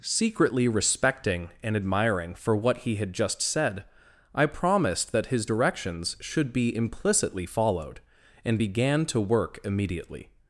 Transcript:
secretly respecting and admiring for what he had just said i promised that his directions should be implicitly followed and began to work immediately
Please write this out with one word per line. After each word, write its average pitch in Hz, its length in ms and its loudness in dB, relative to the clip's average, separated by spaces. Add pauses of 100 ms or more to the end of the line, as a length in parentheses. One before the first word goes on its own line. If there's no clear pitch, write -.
secretly 156 640 2
respecting 101 840 0 (100)
and 107 140 -2
admiring 95 580 0
for 113 220 0
what 117 220 2
he 117 180 -2
had 101 180 -4
just - 280 -2
said 110 440 -2 (480)
i 143 140 4
promised 160 640 0
that 110 160 2
his 113 180 0
directions 110 760 -2
should 139 320 -2
be 117 200 2
implicitly 117 720 0
followed 87 560 -2 (460)
and 110 140 2
began 123 480 2
to 123 140 0
work 101 440 0
immediately 92 680 -4 (200)